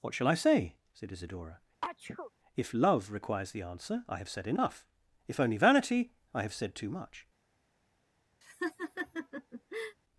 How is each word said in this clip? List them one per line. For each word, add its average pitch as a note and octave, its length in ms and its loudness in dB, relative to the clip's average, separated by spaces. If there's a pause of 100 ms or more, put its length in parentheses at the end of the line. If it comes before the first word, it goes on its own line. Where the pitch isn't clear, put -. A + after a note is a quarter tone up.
','What - 140 -6
shall B2+ 120 2
I D#3 60 6
say?' D#3+ 440 4 (180)
said G2 160 -10
Isidora; F2 480 -10 (1000)
'if A#2+ 160 -4
love A#2+ 360 4
requires G2+ 420 -4
the G#2 100 -8
answer, F#2 480 -6
I - 80 -4
have G2+ 100 -10
said - 180 -8
enough; - 400 -2 (400)
if - 140 -6
only A#2 160 4
vanity, A#3+ 560 4 (220)
I A2 80 0
have G#2+ 120 -4
said G#2 200 -4
too G#2 160 -6
much.' - 340 -10 (3000)